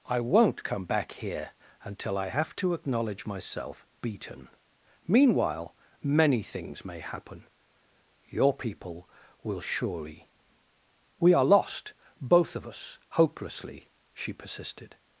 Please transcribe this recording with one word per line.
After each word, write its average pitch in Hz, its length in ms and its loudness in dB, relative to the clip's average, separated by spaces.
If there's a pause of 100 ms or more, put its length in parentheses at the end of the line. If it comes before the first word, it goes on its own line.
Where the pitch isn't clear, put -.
I 123 140 0
won't 143 440 4
come 98 220 -2
back 104 280 -2
here 85 380 -6 (320)
until 101 340 -4
I 95 120 -4
have 139 280 -4
to 180 160 0
acknowledge 117 540 -4
myself 90 580 -8 (160)
beaten. - 480 -8 (580)
Meanwhile, 123 680 4 (260)
many 147 400 4
things 87 420 -10
may 87 160 -8
happen. - 480 -12 (800)
Your 135 280 2
people 90 540 -8 (340)
will 98 180 -4
surely" 82 720 -6 (880)
"We 175 160 8
are 135 100 6
lost, - 480 2 (260)
both 170 360 4
of - 100 -6
us - 320 -14 (120)
hopelessly," - 800 0 (220)
she - 220 -8
persisted. - 600 -12 (240)